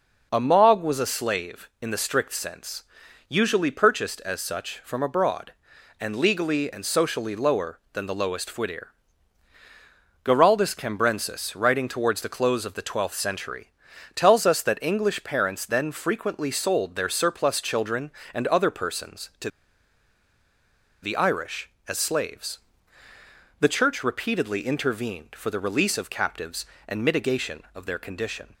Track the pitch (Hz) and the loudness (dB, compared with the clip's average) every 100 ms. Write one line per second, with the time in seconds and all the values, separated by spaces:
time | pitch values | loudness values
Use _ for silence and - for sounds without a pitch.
0 | _ _ _ 117 127 180 220 208 160 135 | _ _ _ 0 4 8 8 6 2 -2
1 | 123 - 113 98 87 - - _ 113 107 | -2 -2 0 -2 -4 -14 -20 _ -6 -4
2 | - 135 - - 87 85 - - _ - | 0 0 0 -6 -8 -10 -12 -14 _ -20
3 | - - _ 165 226 202 160 - 214 - | -20 -20 _ 2 4 4 2 4 4 4
4 | 107 - 95 92 - 87 - - - 123 | -6 -6 -6 -6 -4 -6 -8 -14 -8 -4
5 | 139 180 175 87 - _ _ - - _ | 0 2 2 0 -12 _ _ -20 -20 _
6 | 110 107 185 180 160 151 143 - 98 165 | -6 2 2 2 0 0 -2 -6 0 2
7 | 165 - 110 104 143 120 82 - _ - | 2 0 -4 0 2 2 -2 -10 _ -8
8 | 98 98 98 90 - - 107 82 - _ | -6 -2 -2 -2 -8 -6 -6 -6 -14 _
9 | _ _ _ _ _ - - - - _ | _ _ _ _ _ -20 -20 -20 -20 _
10 | _ _ - 127 175 214 196 - 120 101 | _ _ 2 8 8 6 0 -2 -6 0
11 | 117 107 - - - 95 117 127 127 127 | 0 0 -6 -8 -10 0 2 2 -2 0
12 | 117 107 104 - 127 123 107 95 - 110 | 0 0 -6 0 0 2 -4 -8 -6 -4
13 | 95 - 101 95 - 64 - _ - - | -4 -2 -4 -4 -8 -12 -14 _ -20 -20
14 | - - 180 220 190 - - 107 147 208 | -12 4 6 8 6 4 2 0 0 0
15 | 208 - - 135 95 95 - 117 151 - | 0 -2 -4 0 0 -2 -2 0 0 -4
16 | - 226 208 - 143 - 190 175 92 90 | -4 -2 -4 -4 -4 -2 0 0 0 -2
17 | 92 - 170 - 147 - - 117 107 117 | -2 0 0 2 0 0 -2 0 0 -4
18 | 147 - - - 123 175 180 - 87 - | -6 -14 -10 -4 2 2 2 0 -4 -4
19 | - - - _ 110 _ _ _ _ _ | -10 -14 -16 _ -10 _ _ _ _ _
20 | _ _ _ _ _ _ _ _ _ _ | _ _ _ _ _ _ _ _ _ _
21 | 104 - 180 92 82 - - _ - - | -6 0 0 0 -4 -10 -12 _ -8 -4
22 | - 156 87 - - - _ _ _ - | 0 -2 -2 -8 -12 -12 _ _ _ -20
23 | - - - - _ _ 214 - 262 269 | -20 -20 -20 -20 _ _ 2 4 0 0
24 | 127 - - 214 104 101 123 143 139 110 | -4 -4 -4 -2 -2 -2 -2 -2 -2 -2
25 | 120 87 - - 113 101 98 107 202 - | -6 -8 -14 -10 -6 -4 -2 0 0 -2
26 | 92 - 95 - 82 - - - - 107 | -6 -4 -4 -4 -10 -10 -12 -18 -10 -2
27 | 127 127 127 127 - 78 - 98 92 87 | 0 0 0 -2 -4 -10 -14 -14 -8 -8
28 | - 92 110 - - - | -8 -8 -8 -8 -14 -20